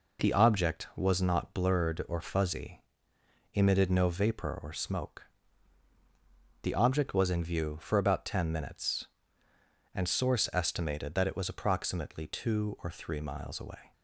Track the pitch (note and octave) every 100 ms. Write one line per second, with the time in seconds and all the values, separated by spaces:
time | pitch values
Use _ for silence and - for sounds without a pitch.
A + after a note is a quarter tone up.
0 | _ - G#2 C2 A#2 G2+ E2+ - - -
1 | F#2 F2+ F#2 F2 - - F#2 F#2 E2 D#2+
2 | - E2+ - G2 F#2 C2+ D2 E2+ _ _
3 | _ _ _ _ _ G2+ G2 F#2+ F#2 F#2
4 | F2+ F2 G#2+ - D#2 C#2 D#2 - - F#2+
5 | D#2+ - - _ _ _ _ _ _ _
6 | _ _ _ _ _ _ F#2 - A#2+ C3+
7 | C3+ F#2+ F#2 F2 E2 E2 D#2 D2+ - G#2+
8 | G2 F#2+ - G2 E2+ D#2+ D2 - - -
9 | - _ _ _ _ _ _ _ _ -
10 | F2+ - B2+ B2 - F2+ F2 - D#2+ D2
11 | D2 F2+ F#2+ - F#2 - G#2 F#2 - F2+
12 | D2 - D#2 - A#2 G#2+ G#2+ - - -
13 | - D2+ D2 D2 D2 D2 C#2+ - - _